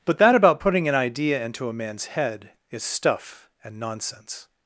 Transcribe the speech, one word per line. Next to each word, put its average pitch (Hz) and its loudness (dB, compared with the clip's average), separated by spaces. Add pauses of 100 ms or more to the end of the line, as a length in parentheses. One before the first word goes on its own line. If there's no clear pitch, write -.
But 165 0
that 233 8
about 190 6
putting 180 2
an 143 2
idea 135 0
into 117 -6
a 113 -6
man's 107 -8
head 113 -6 (180)
is 117 -10
stuff - -4 (140)
and 107 -14
nonsense. 110 -10 (180)